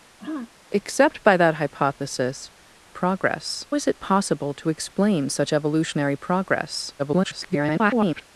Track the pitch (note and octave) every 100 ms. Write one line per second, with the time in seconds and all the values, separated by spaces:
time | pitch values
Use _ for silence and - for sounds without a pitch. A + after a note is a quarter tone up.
0 | - - B3+ D#4 A#3 - - G#3 - -
1 | D4 - G#3+ F#3 E3+ D#3+ D3 - C#3 -
2 | C#3+ - B2+ C#3 - - - - - -
3 | F3+ F#3+ - - - - - D4 C#4 -
4 | - G3 - D#3 C#3+ C#3+ D#3+ D#3+ - -
5 | G#3 F3+ C#3 - C#3+ D3+ D3+ D#3 D#3+ D3+
6 | C#3+ C#3+ - F#3 F#3 - - - - -
7 | C#3+ D3 G3 - - D#3+ - D#3 G#3 A#3+
8 | G#3 D4+ -